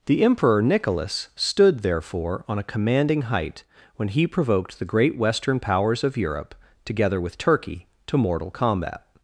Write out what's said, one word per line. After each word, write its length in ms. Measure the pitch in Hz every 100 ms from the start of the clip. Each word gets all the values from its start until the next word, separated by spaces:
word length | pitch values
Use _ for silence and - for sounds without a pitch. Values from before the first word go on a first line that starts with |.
| -
The 160 | 151
Emperor 400 | 226 240 135 104
Nicholas 640 | 117 208 - 87 80 - -
stood, 460 | - - - 196 135
therefore, 640 | 101 82 - 90 82 92 -
on 100 | 104
a 60 |
commanding 600 | - 104 107 131 147 151
height 400 | 120 107 78 - _ - - -
when 100 | 104
he 180 | 113
provoked 540 | 165 - 131 98 92 -
the 60 |
great 300 | 90 110 139
western 440 | 127 110 110 - 131
powers 440 | - 95 104 117
of 140 | 139 127
Europe, 380 | 82 73 76 - _ _
together 360 | - 113 101 95
with 160 | 87 -
Turkey, 480 | - 156 - 87 - _ -
to 100 | 147
mortal 340 | 98 82 80
combat. 560 | - 120 98 80 - _ _